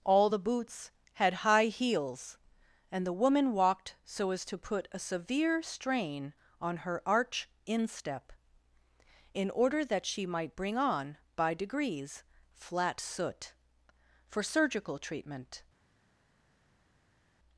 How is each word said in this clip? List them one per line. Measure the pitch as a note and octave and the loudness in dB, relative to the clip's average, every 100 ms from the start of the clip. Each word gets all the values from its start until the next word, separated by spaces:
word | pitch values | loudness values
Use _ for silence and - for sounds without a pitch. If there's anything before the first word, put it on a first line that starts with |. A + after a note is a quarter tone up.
All | - G3 G#3 | 6 6 6
the | G#3 | 4
boots | F#3 A#3+ A#3 - - _ _ | 0 0 -2 -12 -16 _ _
had | - F#3+ | 2 2
high | F#3 G#3+ G#3+ A3 | 4 4 6 4
heels | - B3 F#3+ C3+ B2 - - _ _ _ _ _ | 2 0 2 0 -8 -14 -18 _ _ _ _ _
and | F#3 F#3 | -4 -2
the | |
woman | F3+ C4 C#4+ C4+ | 2 4 6 4
walked | G3+ F#3 F#3+ - - | 4 4 4 -6 -18
so | - - F#3+ | -14 -4 -2
as | F#3 - | -2 -4
to | F#3+ | -10
put | - G3+ - | -4 -4 -4
a | F#3+ | -10
severe | - F3+ F3 C4+ D#4+ E4 | -4 -6 -2 0 2 0
strain | D#4+ - B3+ C4 E3 C#3+ C#3 - _ _ | -2 -6 -2 0 -2 -4 -8 -12 _ _
on | E3+ E3+ | -4 -4
her | F3+ E3+ - | -4 -4 2
arch | G#3+ B3 - - _ - | 2 2 -6 -10 _ -4
instep | A3+ A3+ - - C3+ - - _ _ _ _ _ _ _ - _ | -2 -2 -4 -8 -8 -10 -20 _ _ _ _ _ _ _ -20 _
in | - F#3+ | -2 -2
order | - B3+ D4+ | 2 2 2
that | C#4+ F#3+ - | 0 0 -2
she | - F#3 | -4 -2
might | E3+ D#3+ - | -2 -4 -4
bring | G3 A#3 | -4 0
on | C#4 D#3 C#3 D3 _ - | 0 0 -4 -12 _ -2
by | D#3+ | 0
degrees | E3 F#3+ C#4 C#4 D3+ C#3 - _ _ _ | 0 -4 -2 -2 -4 -8 -14 _ _ _
"flat | - - F3 F3+ - | -20 -6 -2 0 -2
soot" | - - D#3+ - - _ _ _ _ _ _ _ _ | -10 -4 -4 -6 -16 _ _ _ _ _ _ _ _
for | G#3 | -4
surgical | G3 D#4 D4+ G#3+ - C#3 | 0 2 2 0 -6 -8
treatment. | - D#3 D3 C#3 B2+ - - _ _ _ _ _ _ _ _ _ _ _ _ _ _ _ _ _ _ | -6 -8 -8 -10 -12 -18 -20 _ _ _ _ _ _ _ _ _ _ _ _ _ _ _ _ _ _